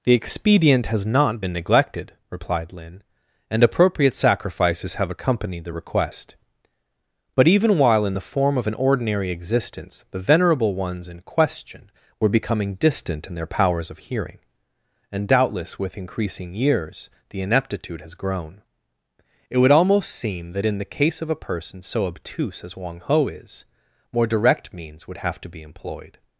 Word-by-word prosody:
"The 125 Hz, -, +6 dB
expedient 145 Hz, -, +4 dB
has 110 Hz, -3 st, -2 dB
not 115 Hz, -2 st, +2 dB
been 95 Hz, -1 st, -3 dB
neglected," 85 Hz, -1 st, +1 dB, 0.2 s
replied 90 Hz, -1 st, -5 dB
Lin, 90 Hz, +2 st, -15 dB, 0.5 s
"and 110 Hz, +2 st, -1 dB
appropriate 145 Hz, +1 st, +5 dB
sacrifices -, -, +1 dB
have -, -, -3 dB
accompanied 95 Hz, -10 st, -4 dB
the 85 Hz, -, -8 dB
request. 85 Hz, 0 st, -4 dB, 1.0 s
But 130 Hz, +4 st, +6 dB
even 205 Hz, -1 st, +5 dB
while 110 Hz, -6 st, +5 dB
in 95 Hz, -, -2 dB
the 95 Hz, 0 st, -6 dB
form 140 Hz, 0 st, 0 dB
of 115 Hz, -4 st, -2 dB
an 110 Hz, -, -1 dB
ordinary 115 Hz, -7 st, 0 dB
existence 90 Hz, +7 st, -4 dB
the 95 Hz, -, -7 dB
venerable 150 Hz, -, +4 dB
ones 90 Hz, -1 st, -6 dB
in 85 Hz, 0 st, -15 dB
question 160 Hz, -, -2 dB, 0.3 s
were 110 Hz, -, +4 dB
becoming 105 Hz, -2 st, 0 dB
distant 95 Hz, -, -1 dB
in 90 Hz, -, -10 dB
their 80 Hz, 0 st, -5 dB
powers 85 Hz, -2 st, 0 dB
of -, -, -14 dB
hearing, -, -, -7 dB, 0.7 s
and 100 Hz, 0 st, -5 dB
doubtless 125 Hz, -9 st, +2 dB
with 95 Hz, -1 st, -5 dB
increasing 95 Hz, -2 st, -6 dB
years 120 Hz, -, -1 dB, 0.2 s
the 95 Hz, -, -8 dB
ineptitude 100 Hz, -, -1 dB
has 80 Hz, +1 st, -16 dB
grown. 95 Hz, 0 st, -6 dB, 0.9 s
It 125 Hz, -, -3 dB
would 130 Hz, +2 st, +7 dB
almost 190 Hz, +6 st, +5 dB
seem 90 Hz, -6 st, -5 dB
that 100 Hz, +3 st, -3 dB
in 105 Hz, -2 st, 0 dB
the 100 Hz, -, -8 dB
case 160 Hz, +3 st, 0 dB
of 160 Hz, -, -5 dB
a 160 Hz, -, -3 dB
person 85 Hz, +2 st, -7 dB
so 100 Hz, +2 st, -1 dB
obtuse 85 Hz, 0 st, -7 dB
as 90 Hz, -, -12 dB
Wang 85 Hz, -2 st, -10 dB
Ho 85 Hz, -, +2 dB
is, -, -, -10 dB, 0.5 s
more 120 Hz, 0 st, +2 dB
direct 110 Hz, -2 st, +2 dB
means 80 Hz, -2 st, -14 dB
would -, -, -11 dB
have -, -, -4 dB
to -, -, -13 dB
be 80 Hz, -, -14 dB
employed." 75 Hz, -1 st, -12 dB
100 Hz, 165 wpm, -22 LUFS, 90-130 Hz, 1.0 s, would